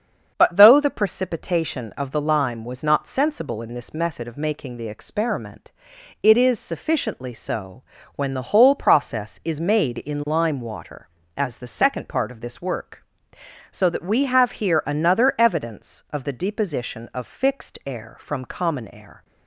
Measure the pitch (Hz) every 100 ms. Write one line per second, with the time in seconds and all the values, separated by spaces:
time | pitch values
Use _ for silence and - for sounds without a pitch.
0 | _ _ _ _ 185 175 214 285 285 -
1 | 196 - 185 160 - 175 160 139 113 -
2 | 135 147 147 151 131 117 113 127 151 156
3 | - - 302 - 143 110 113 120 - 156
4 | 165 - 117 123 156 147 131 120 113 107
5 | - - 240 160 104 - - _ - -
6 | - _ 214 220 254 233 - 160 - 320
7 | - - 127 117 - 117 95 104 _ -
8 | - - 139 135 123 208 254 277 - 156
9 | - 113 107 - 165 147 170 220 139 120
10 | - 147 147 156 165 139 117 98 - -
11 | - _ _ - 131 - 120 - 277 170
12 | - 135 110 117 120 - 180 143 - -
13 | _ _ _ - - - - - 180 170
14 | 175 233 277 254 247 - 202 165 - 147
15 | 170 185 262 - 233 175 117 107 - -
16 | _ 147 135 123 185 208 196 143 - 120
17 | 117 127 120 - 269 269 - - - 123
18 | 110 113 - 139 127 - 175 143 110 107
19 | 101 - _ _